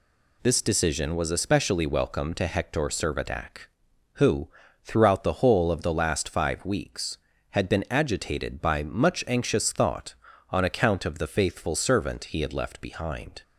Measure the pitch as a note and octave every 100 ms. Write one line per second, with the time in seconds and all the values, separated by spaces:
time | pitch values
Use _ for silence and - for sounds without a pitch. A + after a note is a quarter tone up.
0 | _ _ _ _ A#2+ - - G#2 F2 C#2+
1 | D2 E2+ D#2+ E2+ - D3+ - F2+ D2+ C#2
2 | B1+ - D2 E2+ E2+ E2+ - E2 C#2+ -
3 | D#2+ C#2 C2+ - - - - _ _ _
4 | _ - C#3 C#2+ D2 - - _ - A2+
5 | G#2+ F#2+ F2+ D#2+ C3 G2+ E2+ D#2+ E2+ D#2+
6 | E2 D2+ - F2 D2 B1+ - G2 - -
7 | - - _ _ _ G2+ F#2+ G2+ - C3
8 | D#3 F#2 - C#2 B1 C2+ E2 D2+ D2 G#2
9 | D#3+ - - B2 - G#2+ - - G#2+ -
10 | - - - - _ F#2 F#2 - A#2+ F#2+
11 | F2+ D2+ D#2 - F#2 - - D#2 - B2
12 | C#2 A#1+ - D#2+ C#2 C2+ A#1+ - A#1+ -
13 | E2 B1+ - - _